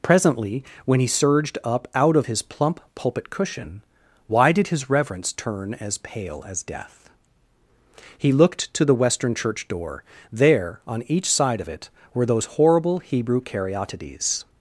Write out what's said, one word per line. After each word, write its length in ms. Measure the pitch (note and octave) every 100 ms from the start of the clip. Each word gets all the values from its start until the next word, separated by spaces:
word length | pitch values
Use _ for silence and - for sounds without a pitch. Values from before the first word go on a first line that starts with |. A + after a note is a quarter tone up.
Presently, 600 | - F3+ F3 A#2 G#2 B2 - -
when 140 | - C3
he 80 | B2
surged 500 | - C#3+ D3 D3+ -
up 240 | A#2+ B2 -
out 220 | C3 D3+
of 120 | D#3
his 180 | B2 A2
plump 360 | - - D3+ E3+ _
pulpit 360 | - B2+ - -
cushion, 520 | - G3 - D#2 G2 _ _ _ _ -
why 260 | A2+ C3+
did 160 | F3 G3
his 200 | E3 C3
Reverence 440 | C#3 C#3+ F#2 F2+
turn 400 | - A#2+ G2+ G2
as 220 | A#2+ G#2 -
pale 480 | - A2+ F#2 D2+ G2
as 160 | F#2
death? 460 | - C#2+ - _ _ _ _ _ _ _ _ _ _ - - -
He 160 | C#3+
looked 400 | C3+ F3+ - -
to 100 | -
the 100 | D3
western 400 | A#2+ B2 - B2
church 320 | A2+ A2+ G#2 -
door 360 | F2+ E2 C2+ _ - -
there, 500 | A2 C#3+ C3 F2 - -
on 160 | A2+ A#2+
each 220 | E3+ -
side 320 | - C#3 A2+
of 100 | E2+
it, 200 | - - _ _
were 120 | B2
those 320 | A#2+ A2+ - -
horrible 420 | D#3 E3 E3+ F3+
Hebrew 420 | - B2+ A#2+ B2
caryatides. 1040 | B2+ G#2 F#2+ G2 F#2+ F2+ D#2 C2+ - - - _